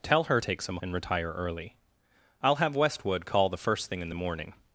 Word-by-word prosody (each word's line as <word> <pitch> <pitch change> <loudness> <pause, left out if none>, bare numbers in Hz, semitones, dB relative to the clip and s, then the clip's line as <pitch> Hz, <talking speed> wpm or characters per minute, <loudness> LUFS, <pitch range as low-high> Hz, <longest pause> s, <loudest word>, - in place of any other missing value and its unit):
Tell 155 +2 +5
her 125 -7 +4
take 95 -6 -2
some 95 - -4
and 90 0 -6
retire 85 -2 -2
early; 85 -1 -6 0.6
I'll 140 +2 +6
have 155 -3 +2
Westwood 145 -11 +1
call 100 -1 +4
the 90 - -5
first 110 +4 -1
thing 90 -2 -5
in 85 - -6
the 85 - -7
morning." 85 -3 -5
90 Hz, 215 wpm, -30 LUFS, 85-135 Hz, 0.6 s, I'll